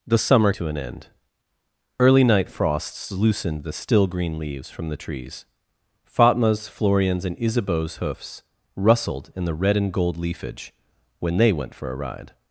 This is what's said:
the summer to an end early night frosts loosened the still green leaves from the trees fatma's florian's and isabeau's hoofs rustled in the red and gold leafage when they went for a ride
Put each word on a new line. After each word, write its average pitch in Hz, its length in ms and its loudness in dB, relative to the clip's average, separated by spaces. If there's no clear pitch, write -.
the 113 100 2
summer 110 340 4
to 85 180 -4
an 76 80 -4
end 65 300 -8
early 131 240 6
night 104 280 4
frosts - 600 -4
loosened 95 520 0
the 76 100 -8
still 104 340 2
green 87 300 -4
leaves 73 320 -8
from 82 220 -8
the 76 80 -6
trees 65 480 -12
fatma's 117 640 2
florian's 98 560 0
and 90 160 -4
isabeau's 98 560 -2
hoofs - 480 -8
rustled 98 580 0
in 90 120 -6
the 82 80 -2
red 95 240 0
and 101 140 -2
gold 87 260 -2
leafage 85 560 -8
when 85 180 -2
they 110 160 4
went 65 200 -6
for 67 160 -10
a 65 60 -6
ride 62 380 -10